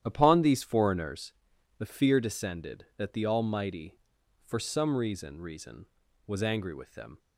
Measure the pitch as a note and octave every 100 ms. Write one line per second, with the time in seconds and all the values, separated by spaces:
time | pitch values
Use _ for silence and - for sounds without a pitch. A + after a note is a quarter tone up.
0 | A2+ - D3 E3+ D3+ C3 - A2+ G#2 F#2
1 | D2+ C#2+ - _ _ _ _ _ A2 -
2 | C3+ C3+ A2+ - G2+ F2 D#2 - - -
3 | G#2 A2 G#2+ A2+ A2+ G#2+ G2+ F2+ E2 _
4 | _ _ _ _ _ A#2 - D3+ D3+ C3
5 | A2+ G2 D2 D2 E2+ D#2 - A1 - _
6 | _ _ - G2+ A2 A2 F#2+ C#2 - -
7 | A1+ D#2 _